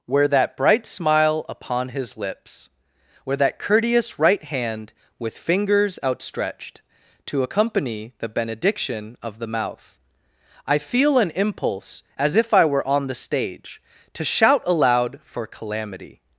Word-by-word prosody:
Where 140 +3 +3
that 140 -2 +2
bright 220 - +4
smile 155 -2 +2
upon 125 +1 -5
his 125 -4 -5
lips? 100 -9 -8 0.6
Where 135 +1 -2
that 140 -1 +1
courteous 235 +2 +2
right 195 - +4
hand 115 -7 -5 0.3
with 115 -2 -6
fingers 205 +2 +1
outstretched 130 -1 -3 0.5
to 135 -2 -1
accompany 130 - -2
the 115 - -5
benediction 115 - -2
of 115 -1 -9
the 115 - -6
mouth. 110 0 -6 0.7
I 145 - +3
feel 260 - +2
an 210 -9 +3
impulse, 195 - -3
as 150 +7 +1
if 230 0 +3
I 195 - +8
were 140 -3 0
on 140 0 +1
the 130 - -5
stage, - - -2 0.3
to - - -6
shout - - +5
aloud 125 -8 +2
for 115 -2 -8
calamity. 105 -3 -8
140 Hz, 140 wpm, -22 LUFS, 115-190 Hz, 0.7 s, I